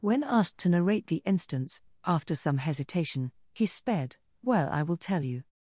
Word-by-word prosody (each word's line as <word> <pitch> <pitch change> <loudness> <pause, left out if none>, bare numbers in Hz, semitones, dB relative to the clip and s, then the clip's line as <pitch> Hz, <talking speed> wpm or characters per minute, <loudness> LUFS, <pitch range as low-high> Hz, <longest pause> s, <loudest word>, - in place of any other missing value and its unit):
When 230 +7 +2
asked 230 - +3
to 180 - +1
narrate 180 +5 +3
the 160 - -2
instance, 165 -7 0 0.3
after 165 -3 +1
some 145 -1 +2
hesitation 140 -2 -1 0.2
he 220 -1 +1
sped: 175 - +1 0.2
"Well, 250 -3 +3
I 145 - 0
will 170 +3 -1
tell 180 -2 -2
you. 125 -1 -5
170 Hz, 170 wpm, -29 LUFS, 140-200 Hz, 0.3 s, asked